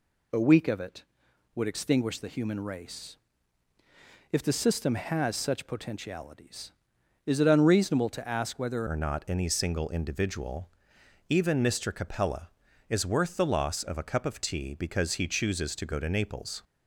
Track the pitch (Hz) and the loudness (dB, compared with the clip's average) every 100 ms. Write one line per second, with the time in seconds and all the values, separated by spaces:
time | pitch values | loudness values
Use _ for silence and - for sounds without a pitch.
0 | _ _ _ 113 120 160 143 101 90 - | _ _ _ 2 8 6 6 -4 -6 -12
1 | _ _ _ _ _ - 107 - - 135 | _ _ _ _ _ -4 -4 -4 2 2
2 | 113 - 98 - 110 104 101 92 85 - | 2 -6 -8 -6 -4 -4 -6 -8 -12 -14
3 | - - _ _ _ _ _ _ _ _ | -16 -20 _ _ _ _ _ _ _ _
4 | - - _ 156 - - 240 - 147 110 | -20 -20 _ 0 0 2 2 2 0 0
5 | - 160 131 - - 131 - 120 - 107 | -2 0 0 -2 -2 -4 -4 -8 -8 -10
6 | 107 87 71 76 - - - _ _ _ | -8 -10 -12 -18 -20 -16 -18 _ _ _
7 | _ _ - 139 151 151 151 190 185 135 | _ _ -2 4 6 8 8 8 6 2
8 | 117 - 120 117 113 - 123 120 113 78 | 0 -4 -4 -2 -4 -4 -4 -4 -2 -2
9 | 78 73 - 90 87 - 90 82 80 85 | -2 -2 -2 0 0 0 0 -2 -2 -2
10 | 78 71 95 - 64 71 90 _ _ _ | -4 -2 -4 -2 -8 -8 -12 _ _ _
11 | - _ _ 170 175 143 120 - - - | -20 _ _ 2 2 2 2 2 -4 -6
12 | 98 - 95 65 - _ _ _ _ 107 | -8 0 0 -2 -10 _ _ _ _ -2
13 | 90 123 175 - 170 85 71 - - 80 | 0 0 0 0 2 2 0 -4 -6 -6
14 | - 127 147 - - 82 67 73 85 98 | -2 -2 -2 -6 -6 -6 -6 -6 -4 0
15 | 85 - 87 - 110 87 73 - 76 76 | 0 -2 -2 0 -2 -2 -4 -6 -6 -4
16 | 78 101 104 - - - _ _ | -2 -2 -2 -6 -10 -12 _ _